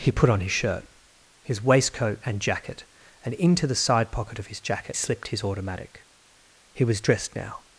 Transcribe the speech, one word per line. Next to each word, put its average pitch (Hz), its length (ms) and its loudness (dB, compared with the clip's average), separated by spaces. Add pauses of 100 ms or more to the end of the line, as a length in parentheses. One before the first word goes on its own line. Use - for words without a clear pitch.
He 135 100 4
put 127 200 4
on 98 100 2
his 92 100 -4
shirt, - 340 -2 (580)
his 110 180 -6
waistcoat 127 640 2
and 101 160 -4
jacket, - 440 -4 (380)
and 123 120 -6
into 175 320 4
the 131 80 0
side 117 360 2
pocket 110 280 -6
of 101 80 -8
his - 120 -14
jacket - 380 -6
slipped - 320 -4
his - 180 -4
automatic. 95 640 -6 (680)
He 131 120 0
was 110 180 0
dressed - 320 0
now. - 300 -10 (140)